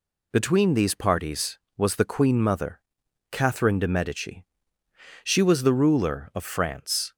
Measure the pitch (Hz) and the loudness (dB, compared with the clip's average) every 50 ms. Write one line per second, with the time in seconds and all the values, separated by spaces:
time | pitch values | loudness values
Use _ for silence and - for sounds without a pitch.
0 | _ _ _ _ _ _ - 117 - - 170 196 208 190 147 110 104 95 - _ | _ _ _ _ _ _ -2 -2 0 2 0 2 2 2 2 2 2 0 -2 _
1 | - 104 90 85 82 78 76 - - - - _ _ _ _ - 101 98 - - | 0 0 0 0 -2 -6 -6 -6 -8 -8 -10 _ _ _ _ -2 -2 -2 2 0
2 | 107 - - - 143 131 127 120 113 104 98 - 76 71 - _ _ _ _ _ | -2 -2 0 0 2 2 2 2 2 0 0 -2 -4 -10 -10 _ _ _ _ _
3 | _ _ _ _ _ _ - - 135 131 127 - 123 110 101 95 95 90 90 90 | _ _ _ _ _ _ -4 -2 -2 -2 0 2 2 2 2 2 0 0 0 0
4 | 85 82 - - - - 92 90 - _ _ _ _ _ _ _ _ _ _ _ | -2 -4 -6 -8 -10 -12 -14 -18 -20 _ _ _ _ _ _ _ _ _ _ _
5 | - - - - _ - - 185 196 180 175 135 127 135 127 127 143 156 156 135 | -20 -20 -20 -14 _ -2 0 2 4 4 4 4 4 2 4 4 4 4 4 2
6 | 92 80 69 69 69 - _ 92 - - - - 90 78 69 65 _ - - - | 2 0 -2 -4 -10 -10 _ -10 -10 -6 -4 -2 -2 -2 -4 -10 _ -6 -6 -6
7 | - - _ | -6 -8 _